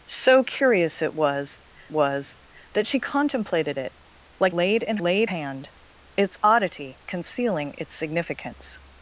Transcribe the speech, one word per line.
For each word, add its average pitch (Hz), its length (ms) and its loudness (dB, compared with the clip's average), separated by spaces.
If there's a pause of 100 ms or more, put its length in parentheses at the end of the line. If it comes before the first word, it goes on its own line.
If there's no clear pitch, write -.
So 262 380 6
curious 208 580 2
it 151 120 -2
was 143 460 -2 (300)
was 143 460 0 (380)
that 208 120 0
she 262 140 0
contemplated 196 760 -2
it 131 160 -8 (460)
like 185 160 2
laid 196 280 2
in 214 200 -4
laid 190 280 0
hand, 139 440 -8 (460)
its 196 280 0
oddity 190 600 2
concealing 175 720 -4
its - 160 -8
significance. 156 840 -4 (220)